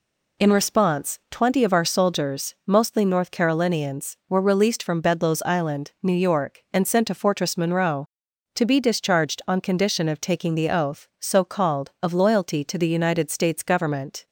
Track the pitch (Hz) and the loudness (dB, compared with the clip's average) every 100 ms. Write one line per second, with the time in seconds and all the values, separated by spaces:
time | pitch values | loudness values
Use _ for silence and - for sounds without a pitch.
0 | _ _ _ _ 202 202 - 226 196 147 | _ _ _ _ 4 4 2 2 2 0
1 | - - _ - 240 269 220 180 165 - | -6 -12 _ -2 0 2 2 2 2 2
2 | 180 175 143 139 - _ - 202 226 220 | 0 0 -4 -6 -10 _ 2 2 2 0
3 | 196 180 180 - 165 160 180 165 143 139 | 2 0 -2 0 0 2 0 0 -4 -6
4 | - - _ 185 196 196 220 233 - 165 | -12 -16 _ 0 2 4 2 0 -4 0
5 | 170 170 170 160 - 180 160 143 143 _ | 0 0 0 0 0 -2 -2 -4 -8 _
6 | 185 180 185 156 135 _ _ 190 190 233 | -2 0 2 0 -2 _ _ -2 2 0
7 | 226 180 202 202 175 - 170 180 180 143 | 0 0 -2 0 -2 -2 -2 0 0 -2
8 | 147 _ _ _ _ - 226 269 240 214 | -8 _ _ _ _ -2 2 2 2 -2
9 | - 170 151 - - 185 - 180 202 - | 0 2 0 -4 -2 -2 -2 0 0 0
10 | 160 151 - 170 170 160 156 180 143 151 | -2 -2 -2 -2 0 -2 0 0 -2 -6
11 | - _ - 196 180 - 180 143 139 _ | -18 _ 0 0 0 0 0 0 -6 _
12 | 180 175 196 220 - 151 143 175 170 165 | -4 2 2 2 0 -6 -4 -2 -2 0
13 | 165 165 156 - 170 156 - 180 160 143 | 0 0 -2 -2 -2 -2 -2 -2 0 -4
14 | 139 - _ | -8 -14 _